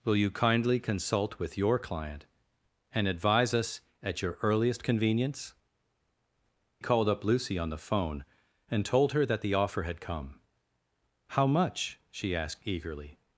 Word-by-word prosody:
Will 110 Hz, -2 st, +2 dB
you 105 Hz, -1 st, +3 dB
kindly 115 Hz, +3 st, +3 dB
consult 105 Hz, -1 st, -1 dB
with -, -, -6 dB
your 100 Hz, +5 st, +3 dB
client, 75 Hz, -8 st, -8 dB, 0.7 s
and 105 Hz, -3 st, +1 dB
advise 105 Hz, +7 st, +3 dB
us 115 Hz, -1 st, 0 dB, 0.2 s
at -, -, -4 dB
your 90 Hz, -3 st, -3 dB
earliest 115 Hz, +2 st, +2 dB
convenience?" 120 Hz, +4 st, 0 dB, 1.3 s
Called 115 Hz, -3 st, +2 dB
up 100 Hz, -, 0 dB
Lucy 115 Hz, -4 st, +1 dB
on 85 Hz, -1 st, -3 dB
the 80 Hz, -, -7 dB
'phone 80 Hz, -6 st, -2 dB, 0.5 s
and 105 Hz, -4 st, 0 dB
told 140 Hz, +5 st, +4 dB
her 150 Hz, -1 st, +4 dB
that 110 Hz, -4 st, 0 dB
the 100 Hz, -2 st, -1 dB
offer 100 Hz, 0 st, +1 dB
had 85 Hz, 0 st, -6 dB
come. 75 Hz, -6 st, -8 dB, 0.9 s
"How 135 Hz, 0 st, +3 dB
much?" 160 Hz, +5 st, +1 dB
she 95 Hz, -4 st, -3 dB
asked 80 Hz, +3 st, -5 dB
eagerly. 80 Hz, -6 st, -7 dB
105 Hz, 150 wpm, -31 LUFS, 85-120 Hz, 1.3 s, told